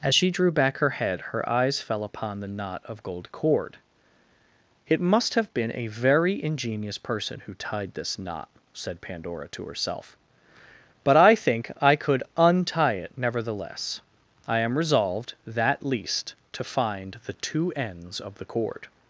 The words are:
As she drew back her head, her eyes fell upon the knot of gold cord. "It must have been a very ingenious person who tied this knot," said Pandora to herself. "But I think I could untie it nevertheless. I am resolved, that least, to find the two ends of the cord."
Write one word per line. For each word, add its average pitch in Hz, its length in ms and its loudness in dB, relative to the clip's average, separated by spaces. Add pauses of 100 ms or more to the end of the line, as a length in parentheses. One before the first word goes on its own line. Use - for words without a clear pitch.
As 139 120 4
she 185 180 4
drew 180 220 2
back 135 260 2
her 143 120 4
head, 95 320 -2 (100)
her - 160 -4
eyes 127 320 2
fell 107 240 -4
upon 104 360 -6
the 101 80 -6
knot 98 380 -6
of 110 160 -10
gold 90 300 -10
cord. 139 460 0 (1080)
"It 160 140 2
must 185 340 2
have 220 200 -2
been 117 200 -2
a 117 140 -6
very 139 560 2
ingenious 113 540 -4
person 110 480 -6
who 101 80 -10
tied 101 400 -6
this - 240 -6
knot," 87 320 -8 (240)
said - 260 -8
Pandora 82 480 -8
to - 160 -10
herself. - 500 -8 (880)
"But 135 140 6
I 190 180 10
think 117 460 0
I 143 160 6
could 135 280 0 (120)
untie 170 580 4
it 87 220 -6
nevertheless. 117 840 -4 (440)
I 113 120 0
am 117 180 0
resolved, 120 580 2 (120)
that 117 400 0
least, 113 480 -4 (180)
to - 120 -8
find 98 600 -2
the - 80 -6
two - 420 -4
ends 92 460 -8
of 101 160 -10
the - 100 -10
cord." - 420 -4 (220)